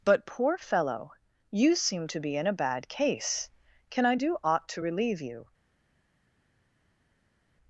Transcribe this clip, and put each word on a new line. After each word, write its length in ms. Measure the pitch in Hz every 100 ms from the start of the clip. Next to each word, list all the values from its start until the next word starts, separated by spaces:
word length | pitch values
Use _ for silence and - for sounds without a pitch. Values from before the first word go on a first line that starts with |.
But, 220 | - 202
poor 320 | - - 262 370
fellow, 540 | - 190 143 117 - - _ _ _
you 240 | 202 285
seem 320 | 339 - 180 160
to 120 | 170
be 160 | 147
in 120 | 143 180
a 100 | 185
bad 300 | 139 127 -
case. 640 | - 277 156 - - - _ _ - _
Can 120 | -
I 120 | 247
do 240 | 247 285 349
aught 240 | 160 160 -
to 120 | -
relieve 420 | 170 170 233 180
you?" 260 | 131 117 113 _ _ _ _ _ _ _ _ _ _ _ _ _ _ _ _ _ _ _ _ _